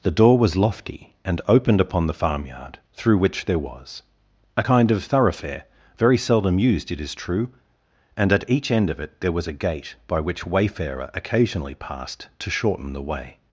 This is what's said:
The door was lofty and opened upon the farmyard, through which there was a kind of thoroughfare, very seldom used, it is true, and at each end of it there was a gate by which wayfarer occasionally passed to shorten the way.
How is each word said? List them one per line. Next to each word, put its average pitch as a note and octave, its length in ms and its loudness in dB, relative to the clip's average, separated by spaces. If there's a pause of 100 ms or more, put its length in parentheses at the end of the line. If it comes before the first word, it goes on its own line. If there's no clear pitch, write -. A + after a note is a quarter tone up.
The F#2+ 80 0
door A#2 280 6
was F#2 180 2
lofty - 560 -4 (100)
and F2 240 -2
opened A#2 320 4
upon F#2 280 0
the D#2+ 60 -2
farmyard, C#2 680 -6 (140)
through G#2+ 260 2
which - 260 0
there F2 140 0
was B1+ 420 -12 (560)
a G2+ 60 -2
kind A#2+ 300 4
of G2+ 120 2
thoroughfare, E2 640 0 (320)
very A#2+ 200 4
seldom G2 400 2
used, G2+ 340 2
it D2+ 100 -6
is D2 140 -8
true, G#2+ 340 -4 (680)
and G2 140 2
at G2 180 2
each C3+ 220 0
end G#2+ 180 2
of D2 120 -6
it - 200 -12
there F2+ 120 -2
was E2 140 -4
a D#2+ 60 -8
gate D2+ 440 -6 (100)
by E2 140 -2
which D#2+ 260 -6
wayfarer E2 680 -2
occasionally F2+ 600 0
passed - 540 -14 (100)
to - 100 -8
shorten C#2 440 -4
the C#2 100 -8
way. C#2 360 -8 (140)